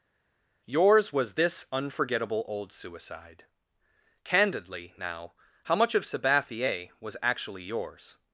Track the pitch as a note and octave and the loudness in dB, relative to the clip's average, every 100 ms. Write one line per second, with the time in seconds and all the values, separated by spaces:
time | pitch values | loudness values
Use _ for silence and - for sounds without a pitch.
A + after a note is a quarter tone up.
0 | _ _ _ _ _ _ - C#3 G3 G#3+ | _ _ _ _ _ _ -4 4 8 8
1 | G3+ C#3+ A2+ F#2+ E3+ - - C3 C#3 - | 6 0 0 2 0 0 -6 -4 -4 -4
2 | D3 A#2+ A2 A2 A2 G#2 F#2+ - F#2 E2+ | -2 0 0 -2 -2 -6 -6 -12 -14 -12
3 | - E2 E2 E2+ _ _ _ _ _ _ | -12 -14 -14 -20 _ _ _ _ _ _
4 | _ _ - F3+ G#3 B2+ F2+ F2+ F2 - | _ _ 0 4 4 0 -8 -12 -12 -8
5 | F2+ E2+ E2+ _ _ _ - F3 A3+ G#3 | -8 -8 -12 _ _ _ -2 2 4 2
6 | - C3 C3+ C#3+ - A2+ B2+ F#2 F2+ _ | -2 -2 2 2 2 -2 -2 -2 -8 _
7 | A2 - A#2+ B2 - F#2+ F2+ A2+ E2 D#2+ | -12 -2 -2 -2 -6 -10 -6 -6 -6 -10
8 | - - _ | -20 -20 _